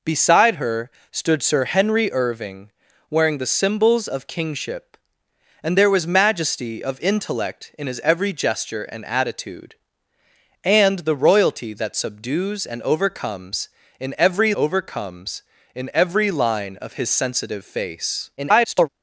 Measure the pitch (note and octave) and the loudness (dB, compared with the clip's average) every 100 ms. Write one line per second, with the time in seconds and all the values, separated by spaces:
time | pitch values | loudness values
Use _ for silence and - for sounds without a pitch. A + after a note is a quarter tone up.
0 | - D3+ - E3+ A3+ E3 B2 A2+ A#2+ _ | -4 0 4 6 6 2 -4 -4 -6 _
1 | _ - - D#3 - C#3+ B2 F#3+ G#3+ A3 | _ -4 0 0 2 0 2 2 2 2
2 | A3 C3 B2 A2+ G#2 F#2+ G#2 _ _ _ | 0 0 -2 -2 -8 -10 -18 _ _ _
3 | _ D#3 D#3+ D3 D3 - F#3+ G#3 A3+ A#3 | _ 2 2 0 -2 0 0 4 4 4
4 | - C3+ - - D#3+ C#3+ - F#2+ _ _ | 0 -6 -6 -6 -6 -6 -6 -8 _ _
5 | _ _ _ _ _ _ D#3+ F3+ G3+ F#3+ | _ _ _ _ _ _ 0 4 4 4
6 | E3 F#3 G#3 F3+ D#3 - A#2+ A2+ C3+ C3 | 2 4 4 2 -4 -4 -6 -4 -6 -2
7 | F3+ G#3 - B2 G2 - - - C#3 A#2+ | -2 -2 -2 -4 -4 -8 -20 -10 -8 -2
8 | D3 E3+ G3+ D#3+ B2 A2 - A2 - A2+ | 0 2 0 0 0 0 -4 -6 -8 -10
9 | G2+ B2 B2+ - G#2+ F2+ - - _ _ | -4 -2 -2 -4 -10 -12 -14 -20 _ _
10 | _ _ _ _ _ _ - G#3+ G3 F#3+ | _ _ _ _ _ _ 2 6 6 2
11 | D#3 C#3+ D3+ G#3 F3 - A2+ G#2 G#2+ - | 0 4 6 6 4 0 -10 -6 -6 -4
12 | A#2 G#2+ A#2 D#3 G3 G#2 - A#2+ B2 D#3 | -6 -8 -4 -4 -4 -6 -8 -6 -2 0
13 | G3 - B2 G2 F#2 - - _ _ _ | 0 -2 -6 -6 -8 -8 -10 _ _ _
14 | C3 C3 F3+ F3+ A3 G3 D3+ F#3 F3+ - | -10 2 2 4 2 2 0 0 -4 -8
15 | G2+ F2+ G2 - _ _ _ B2+ C3 D3+ | -8 -10 -12 -14 _ _ _ -8 -2 2
16 | F3+ F#3+ G#3 D#3+ A#2 A2 G2+ F#2+ A#2 - | 2 2 0 2 0 0 -6 -10 -12 -6
17 | A#2+ - B2+ B2 A2 G#2 - A#2 F#2+ E2 | -4 -2 -2 -4 -6 -8 -6 -6 -6 -6
18 | - - - - C#3+ A3 A#3 - D#3 _ | -6 -6 -10 -10 2 2 4 2 2 _